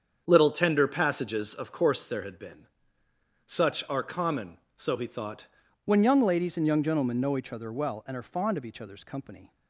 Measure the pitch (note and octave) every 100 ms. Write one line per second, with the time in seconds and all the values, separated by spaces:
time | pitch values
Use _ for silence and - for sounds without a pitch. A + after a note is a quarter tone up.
0 | _ _ - E3+ D3+ - F3 D3 C3+ E3
1 | D3+ C3 G#2+ A2 G#2 - B2 - E3+ B2+
2 | - A2+ G2 F#2 F#2+ D#2 _ _ _ _
3 | _ _ _ _ - - D#3+ - - C#3
4 | - - E3+ C#3+ F#2 E2+ _ - - A#2+
5 | A#2+ - G#2+ G#2+ - _ _ _ - G#3
6 | A3 C#4 A3 F3 F3 E3+ D#3 D3+ D3 D#3
7 | B2+ A#2+ C#3 C3+ - A#2 A2+ A#2+ D3 G#2+
8 | - B2+ A2 F3+ G#3 F3 A#2+ - G#2+ G2
9 | - C#3 - F2+ F2+ _